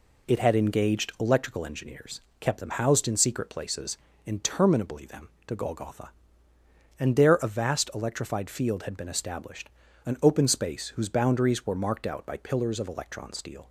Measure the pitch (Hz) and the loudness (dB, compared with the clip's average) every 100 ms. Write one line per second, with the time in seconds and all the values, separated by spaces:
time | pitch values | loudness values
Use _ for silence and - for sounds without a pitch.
0 | _ _ - 123 120 110 107 107 107 107 | _ _ 0 4 4 4 2 2 2 0
1 | - - 113 131 - 87 76 76 - - | -2 -4 2 2 2 -8 -8 -10 -14 -16
2 | - - _ _ - - - - 123 143 | -16 -18 _ _ -4 -2 -6 0 4 4
3 | - 110 127 117 - - - - - - | 2 2 0 0 -8 -10 -8 -8 -8 -12
4 | _ _ - 104 - - 196 135 90 73 | _ _ -6 -4 -4 4 6 6 0 -8
5 | 71 - 80 _ - 110 - 82 - - | -12 -16 -18 _ -10 -6 -6 -6 -12 -14
6 | - _ _ _ _ _ _ _ _ _ | -18 _ _ _ _ _ _ _ _ _
7 | 131 123 147 170 113 104 113 147 - 107 | 2 6 8 6 2 -2 0 0 -2 -4
8 | 113 - 113 104 98 - 120 98 - 95 | -6 -6 -4 -4 -6 -4 -2 -2 -6 -10
9 | 87 85 - 85 78 78 - _ _ _ | -6 -6 -6 -10 -10 -16 -18 _ _ _
10 | - 127 151 151 135 - 90 71 - - | -8 4 4 6 2 2 -2 -6 -10 -4
11 | 104 - 123 123 127 120 - 92 98 - | 0 2 2 4 2 0 -4 -2 -2 -4
12 | 92 73 - 73 - 131 117 110 92 82 | -6 -8 -8 -10 -4 -2 -2 -2 -6 -8
13 | - - - - - 71 - | -10 -14 -12 -12 -12 -16 -16